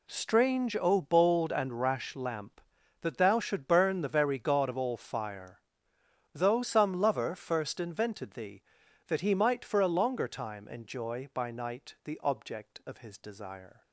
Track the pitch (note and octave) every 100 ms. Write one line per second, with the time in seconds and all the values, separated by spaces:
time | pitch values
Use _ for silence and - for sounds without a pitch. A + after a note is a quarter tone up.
0 | - - - A3 C4 C4 B3 G#3 F3 G3
1 | D3 E3+ F3 E3+ D#3+ D3+ C3 A#2+ B2+ C3
2 | - C#3 B2+ A2+ G2+ - _ _ _ _
3 | - C3 F#3 A3+ - F#3 C3+ F3 F#3+ F#3+
4 | C#3+ D3+ D3 C3+ D3+ C#3+ C3 B2 B2+ A#2
5 | - A#2+ G#2+ G2 F#2 F#2 _ _ _ _
6 | _ _ _ C#3 F#3+ A#3 B3 A3 G3+ F3+
7 | G#3 D3 A#2+ F3+ - E3 D3 - F3 D#3+
8 | A#3 G#3+ A#2 B2+ G#2 G2 _ _ _ _
9 | _ D#3 G3+ F#3+ A3+ B3 - G#3 F#3 E3+
10 | A#3 B3 B2+ - A#2 G#2 G#2 A#2+ A2 C3
11 | A2+ A#2+ C3+ - A#2+ A#2 A#2+ B2 - -
12 | - D3+ D3+ B2 - A2 - - - -
13 | A2+ G2 G#2+ G2+ G2 F#2+ F#2 - _